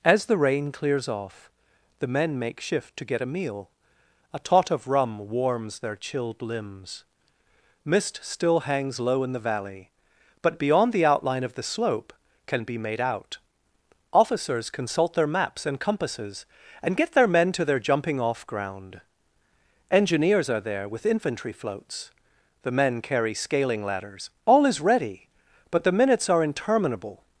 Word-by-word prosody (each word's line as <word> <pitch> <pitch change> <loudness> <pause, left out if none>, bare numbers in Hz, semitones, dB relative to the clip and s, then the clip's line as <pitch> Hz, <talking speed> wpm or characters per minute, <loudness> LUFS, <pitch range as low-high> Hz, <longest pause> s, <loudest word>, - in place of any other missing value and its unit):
As 205 - +6
the 225 - +3
rain 145 -1 +2
clears 140 -2 -1
off 100 -2 -8 0.5
the - - -3
men 145 +2 -1
make 115 -1 -6
shift - - -5
to - - -8
get - - -3
a 125 - -3
meal. 130 - -6 0.6
A - - -6
tot 185 0 +4
of - - -2
rum 130 -6 +1
warms 120 -2 -2
their 105 - -6
chilled 120 0 -7
limbs. 105 -5 -9 0.8
Mist 200 +6 +1
still 165 -1 +1
hangs 135 -3 -3
low 125 +2 +1
in 130 0 -5
the 125 - -4
valley, 100 -4 -5 0.5
but - - +1
beyond 195 +12 +4
the 180 -6 +3
outline 130 -3 +3
of 125 - -6
the - - -8
slope - - -2 0.4
can 130 -4 -2
be 120 +1 -7
made 110 0 -5
out. 125 +1 -3 0.7
Officers 115 -1 +3
consult 165 +8 -1
their 165 -2 +2
maps 150 - -2
and 140 -2 -3
compasses 120 - -4 0.3
and 175 - -1
get 330 +1 +1
their 260 -3 +8
men 175 -1 +4
to 175 -2 -1
their 145 -3 +2
jumping 140 +5 0
off 115 -1 -3
ground. 95 -3 -9 0.9
Engineers 185 -3 +4
are 110 - 0
there 100 -2 -5
with 115 - -10
infantry 225 0 -1
floats. - - -9 0.5
The 125 - -3
men 130 -3 +1
carry 110 -2 -1
scaling 130 -8 -1
ladders. 100 -1 -7 0.2
All 270 +5 +9
is 255 - +2
ready, 185 - +1 0.4
but 170 0 +1
the 185 - +4
minutes 240 0 +4
are 165 -2 +5
interminable. 210 +9 -1
135 Hz, 160 wpm, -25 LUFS, 115-170 Hz, 0.9 s, All